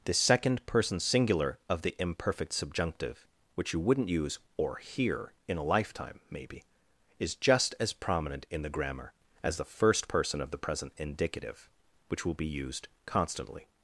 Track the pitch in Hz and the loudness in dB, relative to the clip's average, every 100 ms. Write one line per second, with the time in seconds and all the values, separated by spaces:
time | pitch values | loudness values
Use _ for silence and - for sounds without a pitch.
0 | - 87 - 123 135 123 - 117 - 90 | 2 2 6 6 4 0 2 2 2 -2
1 | - 127 117 90 69 - - 87 85 - | 2 4 4 4 2 -4 -4 -2 -2 -2
2 | 90 82 - - 80 - 76 - 85 - | -4 -2 -2 -2 -4 -4 -4 -2 -2 -2
3 | 64 - _ _ _ - - 82 92 135 | -8 -8 _ _ _ -6 -2 0 4 2
4 | 98 82 73 - _ - 71 - - - | 2 0 0 -6 _ -2 -2 -4 -10 -2
5 | 120 71 - _ - 87 73 101 107 - | 0 0 -6 _ -6 -4 2 2 2 -8
6 | 67 - _ 71 65 - _ _ _ _ | -12 -12 _ -12 -12 -16 _ _ _ _
7 | _ _ 101 - - 127 - - 117 - | _ _ -4 2 6 6 4 -2 -6 -4
8 | - 85 76 69 - 80 76 76 69 65 | -2 0 0 -8 -6 -6 -4 -4 -4 -6
9 | 64 _ _ _ - 80 69 - 110 104 | -12 _ _ _ -2 -2 -6 4 4 4
10 | - 87 76 73 71 73 - 73 69 - | 2 0 0 -2 -4 -4 -4 -4 -6 -6
11 | 73 71 82 - 58 57 - _ _ _ | -6 -2 -2 -2 -10 -12 -18 _ _ _
12 | _ 85 90 78 80 71 67 - - _ | _ -2 -2 -2 -2 -2 -6 -8 -12 _
13 | - 104 87 - 62 - - _ | -2 0 0 -4 -8 -12 -16 _